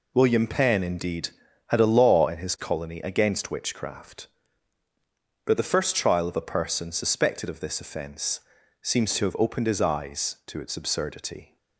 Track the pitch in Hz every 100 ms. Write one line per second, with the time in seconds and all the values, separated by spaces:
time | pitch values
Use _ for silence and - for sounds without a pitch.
0 | _ 123 131 117 113 - 131 101 90 87
1 | 90 85 - _ _ _ _ 113 110 113
2 | 123 87 71 82 90 - - 80 82 85
3 | 90 95 107 92 - 80 - - 71 -
4 | - - - _ _ _ _ _ _ _
5 | _ _ _ _ - 110 - 185 180 -
6 | 120 87 87 85 - 90 82 - 85 -
7 | - - 160 - 87 76 78 - - 80
8 | 71 73 - - _ _ _ _ - 127
9 | 107 - 98 - 110 - 113 98 87 76
10 | 71 71 - - - 80 67 - 76 -
11 | 76 71 - - - _ _